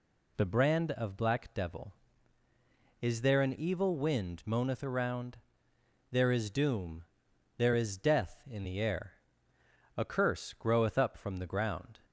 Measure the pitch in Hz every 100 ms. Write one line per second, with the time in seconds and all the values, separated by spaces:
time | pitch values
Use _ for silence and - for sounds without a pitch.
0 | _ _ _ - 98 113 143 160 165 127
1 | 110 98 113 120 - - 87 85 - -
2 | _ _ _ _ _ _ _ _ _ _
3 | 120 113 131 139 135 - 165 180 190 156
4 | 151 131 90 87 - 113 127 127 139 127
5 | 123 123 123 - _ _ _ _ _ _
6 | _ 127 127 123 107 135 147 113 85 82
7 | - _ _ _ _ - 120 120 113 95
8 | 151 147 95 - - 110 95 95 110 90
9 | - _ _ _ _ _ _ _ _ -
10 | 113 - 190 85 - - 113 117 110 139
11 | 123 - 104 92 90 98 107 85 - -
12 | _